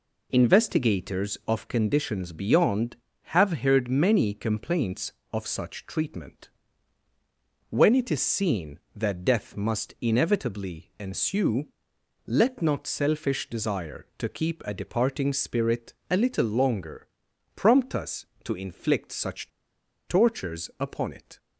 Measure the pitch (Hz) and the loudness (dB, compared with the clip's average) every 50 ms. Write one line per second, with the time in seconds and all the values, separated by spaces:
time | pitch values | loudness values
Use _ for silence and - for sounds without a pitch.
0 | _ _ _ _ _ _ - 127 123 113 160 220 233 - - 147 120 117 101 92 | _ _ _ _ _ _ 4 4 6 6 6 4 4 2 -2 2 2 4 2 2
1 | - - 98 92 101 107 - - _ - 113 107 - _ - 117 110 104 123 147 | 0 -4 -2 -2 -2 -4 -6 -8 _ -2 -2 -2 -2 _ -2 0 0 2 0 0
2 | - - 110 95 92 87 85 78 95 104 131 175 175 123 101 104 117 120 - _ | 0 -2 -4 -4 -4 -6 -6 -6 2 2 4 4 4 2 2 0 -2 -4 -6 _
3 | _ _ _ _ _ - - 170 202 202 175 120 120 139 135 135 123 120 127 139 | _ _ _ _ _ 0 2 2 2 2 0 0 2 4 4 4 2 2 2 2
4 | 160 196 226 196 123 104 104 _ - 113 107 104 - - 170 175 123 92 90 - | 4 4 4 4 2 0 -2 _ -2 -2 -2 -2 -2 -2 -2 0 0 -2 -4 -6
5 | - - _ _ _ _ - 110 - - - - 87 - - - _ - - 156 | -8 -12 _ _ _ _ -6 -6 -4 -4 -6 -6 -8 -8 -10 -14 _ -6 -4 -4
6 | 160 156 - 90 73 65 _ _ - _ _ _ _ _ _ _ _ _ _ _ | -4 -4 -6 -10 -12 -12 _ _ -20 _ _ _ _ _ _ _ _ _ _ _
7 | _ _ _ _ _ _ _ _ _ _ _ _ _ _ - 117 156 208 240 262 | _ _ _ _ _ _ _ _ _ _ _ _ _ _ 4 4 6 6 6 4
8 | 247 - 160 131 - - - - 196 180 123 95 80 73 73 - _ _ _ 104 | 2 0 -2 -2 -2 -4 -2 -2 0 0 0 0 -2 -8 -12 -16 _ _ _ -2
9 | 110 104 98 90 90 123 123 107 - - - 101 101 110 110 - - - - _ | -2 -2 -2 0 2 2 2 2 0 -8 -6 -4 -2 0 -2 -2 -4 -10 -10 _
10 | - 117 110 120 156 175 208 196 - 117 95 101 98 92 85 82 - _ _ _ | 0 2 2 2 4 2 0 0 -2 -6 -4 -4 -6 -6 -8 -8 -12 _ _ _
11 | 101 95 90 - - - - 202 208 139 107 127 151 - _ _ _ _ _ _ | -8 -8 -6 -4 -4 -2 0 0 2 2 0 0 -4 -6 _ _ _ _ _ _
12 | _ _ _ _ _ - 113 139 226 262 254 - 170 156 147 - - - - - | _ _ _ _ _ -2 2 2 2 2 2 -2 0 0 0 -2 -4 -10 -4 -2
13 | 143 147 156 - - 143 135 - - _ 120 117 104 110 101 95 87 78 69 73 | 0 0 0 0 -2 -4 -2 -2 -6 _ -6 -4 -2 -2 -4 -4 -6 -8 -10 -12
14 | - _ _ _ - 113 _ - 160 165 160 _ - 104 104 90 95 _ - 120 | -16 _ _ _ -6 -6 _ -2 -4 -4 -4 _ -8 -8 -8 -8 -8 _ -2 0
15 | 123 135 135 - 139 143 139 - - - - 117 113 117 117 117 _ - _ _ | 0 0 0 -2 -2 -2 -2 -4 -6 -2 -2 0 2 2 0 0 _ -20 _ _
16 | _ _ 180 196 233 254 254 - 131 110 104 120 135 131 117 101 80 80 71 65 | _ _ 0 0 0 0 2 0 0 0 2 2 2 2 0 -2 -6 -10 -12 -14
17 | - _ _ _ _ _ _ _ _ _ _ - - 208 247 277 - - - 104 | -16 _ _ _ _ _ _ _ _ _ _ 2 4 4 6 6 2 0 -6 -6
18 | 78 - - - - _ _ _ _ - 110 87 95 92 87 - - 151 147 - | -6 -6 -10 -12 -14 _ _ _ _ -6 -4 -4 -4 -8 -8 -6 0 0 0 0
19 | - _ - - - 101 - - - _ _ _ _ _ _ _ _ _ _ _ | 0 _ -12 -6 -6 -6 -6 -8 -14 _ _ _ _ _ _ _ _ _ _ _
20 | _ _ - 185 226 226 - - - 85 82 82 - - _ _ 139 - - - | _ _ 2 4 4 4 2 -2 -8 -6 -6 -8 -10 -12 _ _ -8 -6 -4 -6
21 | 131 90 71 - _ _ - _ _ _ _ | -6 -6 -6 -12 _ _ -20 _ _ _ _